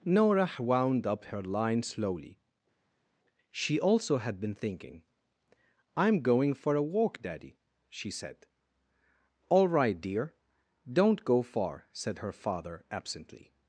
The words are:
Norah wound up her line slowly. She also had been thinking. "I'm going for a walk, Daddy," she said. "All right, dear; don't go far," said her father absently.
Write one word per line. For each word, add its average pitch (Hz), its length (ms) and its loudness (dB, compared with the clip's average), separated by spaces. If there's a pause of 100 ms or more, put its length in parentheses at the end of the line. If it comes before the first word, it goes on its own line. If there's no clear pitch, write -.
Norah 190 560 4
wound 127 460 2
up 104 200 -2
her 104 160 -6
line 113 420 0
slowly. 95 560 -6 (1120)
She - 280 -4
also 190 380 2
had 107 220 -6
been 107 140 -4
thinking. 85 500 -8 (920)
"I'm 190 260 4
going 127 320 4
for 147 220 0
a 147 60 2
walk, 180 420 -2
Daddy," 85 360 -10 (320)
she - 200 -10
said. - 380 -12 (1040)
"All 190 180 6
right, 127 320 2
dear; 101 340 -4 (580)
don't 202 320 4
go 123 180 4
far," 92 500 -4
said - 280 -8
her 104 140 -8
father 85 580 -8
absently. - 600 -12 (160)